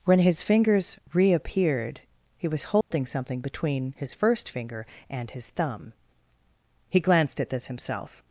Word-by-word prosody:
When 185 -1 +5
his 180 -2 +6
fingers 210 -3 +3
reappeared 170 -8 0 0.3
he - - -6
was 155 +3 -5
holding 165 -9 0
something 130 -1 -3
between 135 0 -5
his 140 -3 -1
first 225 +2 +2
finger 115 -2 -10 0.2
and 125 -4 -9
his 120 -1 -1
thumb. - - -6 1.0
He 185 - +3
glanced 170 -4 +2
at - - -4
this 130 -1 +3
himself. 125 -2 -2
150 Hz, 145 wpm, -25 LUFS, 125-185 Hz, 1.0 s, his